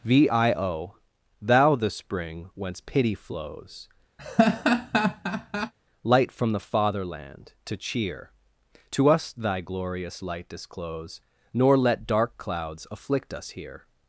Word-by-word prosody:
V 130 +6 +7
I 115 0 +4
O 90 0 -4 0.5
Thou 130 +7 +7
the 110 -5 -1
spring 85 -2 -8
whence 95 -2 -7
pity 125 -6 +1
flows! - - -11 2.1
Light 125 +2 +5
from 120 -2 -1
the 100 - -1
Fatherland 95 - -3
to - - -7
cheer! - - -5 0.6
To 140 +1 +4
us 160 +1 +4
Thy 105 -6 -3
glorious 90 0 -7
light 85 -1 -8
disclose, 80 -1 -10 0.3
Nor 130 +3 +6
let 120 -3 +2
dark 115 +1 +1
clouds 80 -2 -7
afflict - - -3
us - - -9
here. - - -13
100 Hz, 120 wpm, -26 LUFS, 90-120 Hz, 2.1 s, V